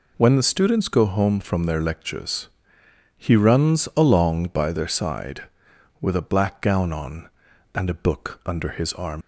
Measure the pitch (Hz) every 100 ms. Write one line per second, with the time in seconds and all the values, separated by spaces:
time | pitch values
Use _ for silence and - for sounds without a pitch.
0 | _ - 120 135 127 - 196 233 196 123
1 | 107 98 104 101 - 87 85 80 82 80
2 | - 52 - - - _ _ _ _ _
3 | _ _ - 113 104 127 156 160 - -
4 | 156 92 85 82 87 - 76 85 78 -
5 | 80 57 55 69 - _ _ _ _ _
6 | 104 90 - 95 95 _ 107 98 90 78
7 | 67 80 - _ _ _ _ - 92 82
8 | 85 80 - - - 85 78 - 82 -
9 | 87 78